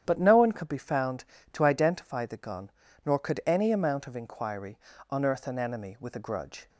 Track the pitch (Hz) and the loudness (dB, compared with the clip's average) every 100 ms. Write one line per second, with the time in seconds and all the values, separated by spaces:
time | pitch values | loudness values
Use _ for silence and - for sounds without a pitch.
0 | - 170 185 226 233 - 165 139 - 143 | -2 4 8 8 6 2 -6 -6 -2 0
1 | 131 127 - - _ - 151 143 156 180 | 0 -4 -12 -20 _ 2 2 4 2 2
2 | - 127 117 113 113 95 98 _ _ _ | -8 -6 -6 -8 -8 -10 -10 _ _ _
3 | 147 143 - 143 - 175 220 214 165 139 | -2 -2 -2 -4 0 0 2 0 0 -4
4 | 135 120 117 - 110 101 98 107 - - | -8 -12 -12 -8 -6 -6 -10 -14 -20 -20
5 | - 139 139 131 - 127 123 120 101 110 | -8 -2 0 -2 -6 -6 -6 -6 -10 -12
6 | 120 120 101 101 69 - - | -10 -10 -6 -6 -6 -16 -20